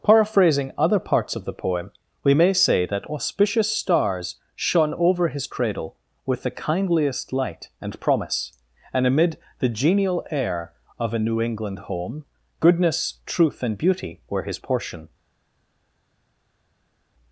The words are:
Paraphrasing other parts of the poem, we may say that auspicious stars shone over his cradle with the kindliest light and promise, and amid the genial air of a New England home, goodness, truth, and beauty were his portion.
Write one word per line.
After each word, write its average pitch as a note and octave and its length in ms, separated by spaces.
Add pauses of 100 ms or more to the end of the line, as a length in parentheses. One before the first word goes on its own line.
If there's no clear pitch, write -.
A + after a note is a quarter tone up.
Paraphrasing F#3 760
other D#3 180
parts - 380
of G2+ 100
the G2 80
poem, F2+ 380 (320)
we C#3 100
may E3+ 220
say G#2+ 320
that G2+ 240
auspicious G#3 580
stars G#2 680 (200)
shone D3+ 380
over F3 340
his C3+ 180
cradle F#2+ 500 (300)
with - 160
the B2+ 80
kindliest E3 800
light B2+ 380 (120)
and G2+ 180
promise, - 520 (420)
and B2+ 120
amid D3+ 320 (220)
the B2+ 80
genial F3+ 600
air F#2 420 (260)
of A2+ 160
a A2+ 40
New A2+ 240
England A2 380
home, G2+ 440 (360)
goodness, E3+ 680
truth, - 360
and A2 160
beauty D3+ 500
were G2 160
his G2 140
portion. F2 520 (2250)